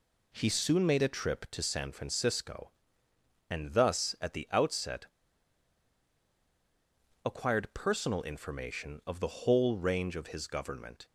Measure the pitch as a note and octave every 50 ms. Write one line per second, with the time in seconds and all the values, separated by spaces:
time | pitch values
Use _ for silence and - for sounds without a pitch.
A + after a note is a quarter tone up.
0 | _ _ _ _ _ _ _ - - A2 - - - - D#3 F3+ F#3 E3+ C#3+ C#3
1 | C3+ C3+ - - - E2 C#2 - - - - - D#2+ - - D#2 C#2 C#2+ - -
2 | - - - - - - - - - - - - - - _ _ _ _ _ _
3 | _ _ _ _ _ _ _ _ _ _ F2 D#2+ D2+ C#2+ D2+ A2 B2+ G#2+ - -
4 | - - - _ F2 F2 - F2+ - _ - A2 D3 D#3 - - - D#2+ B1 B1+
5 | - - _ _ _ _ _ _ _ _ _ _ _ _ _ _ _ _ _ _
6 | _ _ _ _ _ _ _ _ _ _ _ _ _ _ _ _ _ _ _ _
7 | _ _ _ _ _ A#2 - - - B2 A2+ G#2+ G2+ - _ - - G3 G#3 -
8 | - C#3+ G#2 F2 - C#2+ D2+ - - - C#2+ C2+ B1+ B1 - - - C#2+ D2 D2+
9 | _ - F2 F2+ - E2 - - - - B2 B2+ B2+ B2 A#2 F#2+ E2+ F2+ F#2 F#2
10 | F2+ F2+ E2 E2 D#2 - - D#2 - - - C#2+ C#2 - C#2 B1 A#1 A1+ A#1 _
11 | - _